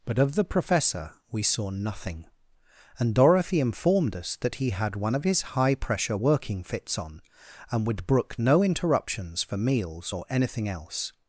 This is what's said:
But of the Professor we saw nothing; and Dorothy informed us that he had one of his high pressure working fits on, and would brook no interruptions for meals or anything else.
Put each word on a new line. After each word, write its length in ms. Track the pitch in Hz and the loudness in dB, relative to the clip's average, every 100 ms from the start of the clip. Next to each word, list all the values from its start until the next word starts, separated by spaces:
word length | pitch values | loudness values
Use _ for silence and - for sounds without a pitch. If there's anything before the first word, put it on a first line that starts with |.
But 140 | - 117 | -2 2
of 160 | 139 | 2
the 80 | 160 | 2
Professor 680 | 202 190 - 175 - 90 78 - _ | 0 -2 2 2 2 -4 -10 -16 _
we 120 | 110 | -4
saw 260 | 104 - 101 | -2 -2 -2
nothing; 580 | 98 107 - 98 82 - _ _ _ _ _ - - | -4 -4 -6 -8 -8 -14 _ _ _ _ _ -20 -2
and 160 | 120 | 0
Dorothy 440 | 110 139 185 - 170 | 6 6 6 2 0
informed 560 | 123 - 170 190 139 | 0 2 2 4 2
us 200 | - - - | -2 -10 -4
that 180 | 123 | -4
he 160 | - 131 | -2 -4
had 240 | 92 107 | -2 -4
one 200 | 101 107 | -2 -2
of 80 | 135 | 0
his 180 | 180 190 | 0 -2
high 340 | - 131 131 | -2 0 2
pressure 420 | 135 - 104 - 104 | 2 -2 -2 -2 0
working 480 | 127 147 - 98 | 2 2 0 -6
fits 340 | - 107 - - | -6 -8 -6 -8
on, 240 | 80 80 _ _ - - - | -8 -14 _ _ -20 -20 -4
and 140 | 117 110 | -2 0
would 220 | 101 92 | -2 2
brook 320 | 131 - - | 2 2 0
no 260 | 117 156 | 4 4
interruptions 800 | 196 165 175 135 - - 87 85 | 4 0 0 0 -2 -8 -6 -8
for 140 | - 101 | -4 -2
meals 560 | 117 131 87 80 - | 0 0 -2 -8 -8
or 140 | 92 - | -8 -4
anything 400 | 131 127 - 104 | -2 -2 -2 -4
else. 440 | 90 80 - - _ | -6 -8 -10 -10 _